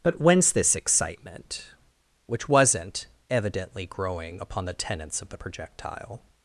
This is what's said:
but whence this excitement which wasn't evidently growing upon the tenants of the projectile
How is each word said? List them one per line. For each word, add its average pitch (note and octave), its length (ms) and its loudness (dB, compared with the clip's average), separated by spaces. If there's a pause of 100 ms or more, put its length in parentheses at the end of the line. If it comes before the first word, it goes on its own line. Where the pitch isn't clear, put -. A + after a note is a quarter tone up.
but E3+ 160 0
whence F3 320 6
this - 240 2
excitement - 920 -4 (580)
which A#2 240 -6
wasn't C3 600 4 (220)
evidently G2 560 -2
growing F2 540 -6
upon F2+ 260 -6
the F2+ 80 -6
tenants - 480 -6
of - 80 -16
the - 80 -12
projectile - 840 -12 (220)